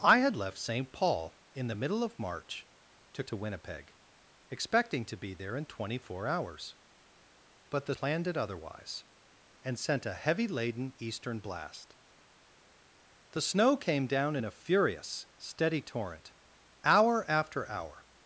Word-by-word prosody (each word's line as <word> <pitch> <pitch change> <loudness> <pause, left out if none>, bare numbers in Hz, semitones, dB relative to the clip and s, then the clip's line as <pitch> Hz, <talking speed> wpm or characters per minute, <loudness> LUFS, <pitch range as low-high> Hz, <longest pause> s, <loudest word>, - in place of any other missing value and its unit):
I - - +12
had 275 +2 +5
left 95 -1 -4
Saint 130 +3 -2
Paul 80 -1 +1 0.2
in 130 -3 -4
the 115 - -3
middle 210 - 0
of 230 0 -3
March - - -6 0.5
to - - -4
to - - -6
Winnipeg, - - -8 0.6
expecting 225 - +2
to - - -7
be 100 -2 -8
there 95 +5 -7
in 145 - -3
twenty 115 -5 -5
four 115 -7 -7
hours, - - -3 1.0
but 140 -1 -1
the 140 - 0
Planned 155 +6 0
it 175 -3 -1
otherwise 95 - -5 0.6
and 130 -2 -4
sent 140 +1 0
a 110 - -2
heavy 160 - +2
laden 125 - -2
eastern 115 0 -5
blast. 95 -4 -10 1.3
The 160 - -2
snow 220 - +6
came 145 - +1
down 140 +2 +2
in 130 - 0
a 105 - -4
furious, 190 - +1
steady 160 -2 0
torrent, 95 -12 -7 0.5
hour 220 +1 +8
after 155 0 +1
hour. - - -8
135 Hz, 150 wpm, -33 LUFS, 110-165 Hz, 1.3 s, I